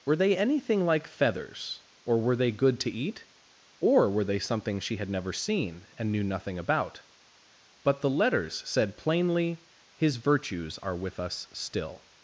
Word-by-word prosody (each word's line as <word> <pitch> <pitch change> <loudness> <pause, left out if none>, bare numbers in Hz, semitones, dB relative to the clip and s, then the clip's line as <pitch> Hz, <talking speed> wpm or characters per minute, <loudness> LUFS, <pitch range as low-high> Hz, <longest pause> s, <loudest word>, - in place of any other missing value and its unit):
Were 150 +2 +4
they 195 +4 +4
anything 220 -2 +2
like 160 -2 +2
feathers, - - -2 0.2
or 115 -1 +3
were 125 +2 +3
they 125 0 +2
good 130 +2 +3
to 125 - 0
eat, - - -5 0.5
or - - +6
were 105 +1 +1
they 100 0 0
something 105 -1 -2
she 115 - -3
had 105 -2 -5
never 95 -1 -3
seen 100 - -2
and 110 -2 -2
knew 105 -1 0
nothing 95 -1 -4
about? 85 - -1 0.8
But 140 0 +2
the 140 - +3
letters 135 - +1
said 105 -1 +1
plainly, 170 0 +1 0.3
'his 155 -5 +2
virtues 115 - 0
are 95 -2 -4
with 95 0 -6
us 90 0 -5
still. - - -5
120 Hz, 165 wpm, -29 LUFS, 100-160 Hz, 0.8 s, or